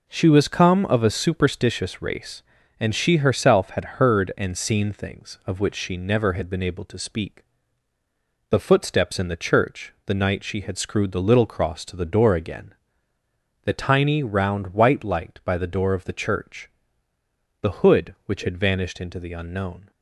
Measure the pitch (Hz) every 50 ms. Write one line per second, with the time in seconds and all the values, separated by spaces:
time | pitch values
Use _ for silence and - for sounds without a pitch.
0 | _ _ - - - 160 147 147 139 - - - 175 175 185 190 196 - 127 120
1 | 113 107 - - - 170 160 _ 151 135 - _ - 120 - - 95 - - -
2 | - - - - - - - - _ _ _ _ _ _ _ _ 117 110 107 -
3 | - 175 175 156 139 139 123 - - 139 113 95 92 - - - 87 - - -
4 | 135 127 110 98 95 - - - 101 92 90 - - - 113 104 101 104 101 -
5 | - - - - - - - _ _ - 95 95 101 92 - - - - 95 90
6 | 90 95 104 110 107 98 87 95 90 87 95 90 92 92 90 - 87 - - 92
7 | - - _ 113 101 - _ - _ _ _ _ _ _ _ _ _ _ _ _
8 | _ _ _ _ _ _ _ _ _ _ - 98 - - 190 196 - - - 104
9 | 87 - - - 92 87 85 - - - - 123 - - - - - - _ _
10 | _ - 101 98 98 95 98 98 - - - 104 - - 95 - - - - 107
11 | 101 98 92 92 92 101 120 127 113 - - - 87 80 82 - - - - 87
12 | 87 80 - 104 117 110 92 82 80 73 76 - - - _ _ _ _ _ _
13 | _ _ _ _ _ _ _ _ _ _ _ _ _ 104 98 - - - 135 135
14 | 143 147 151 151 143 110 98 98 98 98 101 101 98 90 90 104 110 123 139 -
15 | - 104 90 82 - - _ - _ - 92 87 92 90 90 98 92 95 95 90
16 | - - 92 - - - 104 - - _ - - - _ _ _ _ _ _ _
17 | _ _ _ _ _ _ _ _ _ _ _ _ - 104 - - - 196 156 95
18 | 87 - - _ _ - 101 - - 98 90 87 101 98 95 92 92 87 - -
19 | 92 87 - 92 87 87 85 85 85 85 87 95 98 92 87 87 95 _ _ _